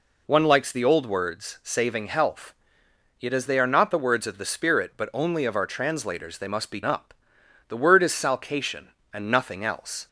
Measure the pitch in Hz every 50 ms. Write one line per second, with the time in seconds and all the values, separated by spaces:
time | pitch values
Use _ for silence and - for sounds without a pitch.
0 | _ _ _ _ _ - 139 156 156 156 143 139 123 - - 123 120 127 156 160
1 | 127 110 98 92 90 87 85 85 - - - - _ - - 131 120 120 113 113
2 | 107 101 - 156 151 113 - - - - _ _ _ _ _ _ _ _ _ _
3 | _ _ _ _ - 123 131 131 127 135 135 131 127 127 135 156 196 - - 165
4 | 131 123 120 117 - 113 92 98 98 - - - - 165 160 113 90 - _ -
5 | 107 - - 127 151 175 170 160 139 117 104 107 92 - - - 127 151 160 151
6 | 107 104 87 85 85 82 - - 98 98 101 110 - - - 101 - 131 147 -
7 | _ _ - _ _ _ _ _ _ _ _ _ _ _ 113 117 131 170 185 190
8 | 175 160 - - - 143 131 - - - 143 143 127 - - 76 71 - _ _
9 | _ _ - 104 104 104 120 131 131 - - 92 104 110 87 65 - - - -
10 | - _